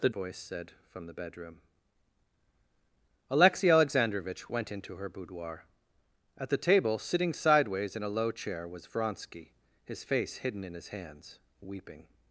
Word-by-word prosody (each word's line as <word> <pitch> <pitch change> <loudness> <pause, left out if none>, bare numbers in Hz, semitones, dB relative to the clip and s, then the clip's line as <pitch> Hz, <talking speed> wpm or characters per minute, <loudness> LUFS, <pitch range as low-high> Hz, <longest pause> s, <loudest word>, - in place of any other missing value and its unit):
the - - +4
voice 95 -6 -8
said - - -10 0.2
from 85 -3 -13
the 85 - -13
bedroom. 85 0 -12 1.7
Alexey 180 +6 +7
Alexandrovitch 120 - +3
went 120 -3 -4
into 100 -1 -10
her 100 0 -7
boudoir. 85 -3 -11 0.7
At - - -7
the - - +3
table, 175 - +4
sitting 175 - -1
sideways 110 - +3
in 110 - -6
a 105 - -3
low 110 +2 -1
chair, 85 -6 -7
was 90 -1 -13
Vronsky, 100 - -6 0.3
his - - -10
face - - -1
hidden 105 -7 -5
in 90 -2 -11
his 85 -1 -12
hands, 80 -7 -13 0.2
weeping. 95 -1 -13
100 Hz, 145 wpm, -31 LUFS, 90-120 Hz, 1.7 s, Alexey